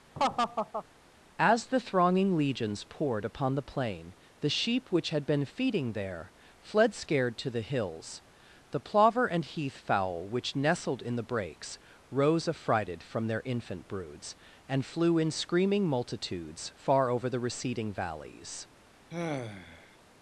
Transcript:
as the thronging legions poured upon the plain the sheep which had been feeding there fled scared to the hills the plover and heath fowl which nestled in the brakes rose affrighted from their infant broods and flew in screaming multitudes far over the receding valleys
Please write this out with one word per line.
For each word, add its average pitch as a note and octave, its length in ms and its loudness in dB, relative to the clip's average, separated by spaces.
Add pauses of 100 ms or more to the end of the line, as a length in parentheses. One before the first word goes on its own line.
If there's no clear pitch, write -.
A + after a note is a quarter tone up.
(1400)
as G#3+ 280 6
the C4 120 2
thronging F#3 580 4
legions A#2+ 460 0
poured A2+ 420 -2
upon C3 300 0
the C#3+ 80 -2
plain F#2+ 500 -6 (280)
the D3 100 2
sheep - 400 0
which E3+ 180 0
had D3 160 -2
been C#3+ 200 2
feeding F#3 480 -2
there F#2+ 380 -6 (300)
fled G#3+ 320 4
scared B2+ 460 0
to C#3 100 -4
the A#2 140 -2
hills F#2+ 580 -4 (480)
the D3 100 -4
plover A3 460 4
and E3+ 180 0
heath - 360 -6
fowl F#2+ 480 0
which A#2+ 280 -4
nestled C#3+ 460 0
in A#2+ 140 -4
the A#2 80 -2
brakes G#2 560 -6 (320)
rose D3+ 360 4
affrighted G#2+ 540 0
from A2+ 280 -2
their A2+ 160 0
infant A#2 420 -6
broods F2 480 -10 (340)
and C3+ 160 0
flew E3+ 320 2
in D#3+ 140 2
screaming G3 560 2
multitudes G#2+ 880 -4
far C3+ 340 2
over B2 220 0
the B2+ 80 -2
receding A#2 520 -4
valleys D#2 760 -8 (1500)